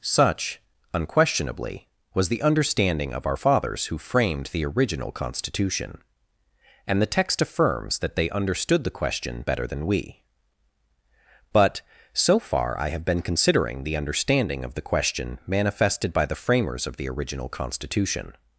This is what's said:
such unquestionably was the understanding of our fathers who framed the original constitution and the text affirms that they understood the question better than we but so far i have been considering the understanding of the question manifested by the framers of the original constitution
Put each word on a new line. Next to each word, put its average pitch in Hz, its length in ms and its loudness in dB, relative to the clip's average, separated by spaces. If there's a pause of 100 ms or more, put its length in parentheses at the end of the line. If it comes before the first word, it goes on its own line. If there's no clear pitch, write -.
such - 580 0 (360)
unquestionably - 920 0 (260)
was 92 140 2
the 110 140 -2
understanding 95 720 2
of 65 140 -4
our 67 100 0
fathers 87 520 0
who 82 120 -4
framed 85 500 0
the 80 160 -2
original 73 480 -2
constitution - 920 -4 (840)
and 98 160 2
the 107 100 2
text - 300 0
affirms 67 560 0
that - 160 -4
they 82 160 0
understood 101 540 0
the 90 80 -2
question 62 540 -4
better 62 240 0
than 69 180 -4
we - 360 -2 (1300)
but 101 280 6 (320)
so 208 280 4
far 60 360 -2
i 73 120 -2
have 80 160 -4
been 87 160 2
considering 76 640 0
the 78 100 -2
understanding 73 720 0
of 60 100 -10
the - 60 -2
question 65 680 -2
manifested 101 640 0
by 78 120 2
the 76 100 -4
framers 90 520 0
of 65 100 -8
the 69 100 -6
original 65 400 -6
constitution - 880 -4 (260)